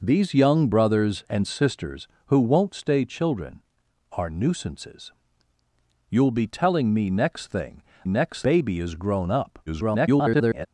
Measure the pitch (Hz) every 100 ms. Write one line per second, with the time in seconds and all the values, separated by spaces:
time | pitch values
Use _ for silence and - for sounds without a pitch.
0 | 95 170 190 135 135 156 143 107 110 107
1 | 107 98 - 107 95 - 143 - 76 67
2 | - _ _ 139 113 151 196 - - 143
3 | 127 - 165 113 69 - _ _ _ _
4 | _ - 85 80 92 90 87 71 - -
5 | - _ _ _ _ _ _ _ _ _
6 | _ 107 135 117 110 - 180 175 117 107
7 | 101 92 151 - - 98 65 - _ _
8 | 92 104 165 - - 175 113 87 87 82
9 | 98 98 87 131 - - - 80 110 107
10 | 170 143 143 131 117 113 -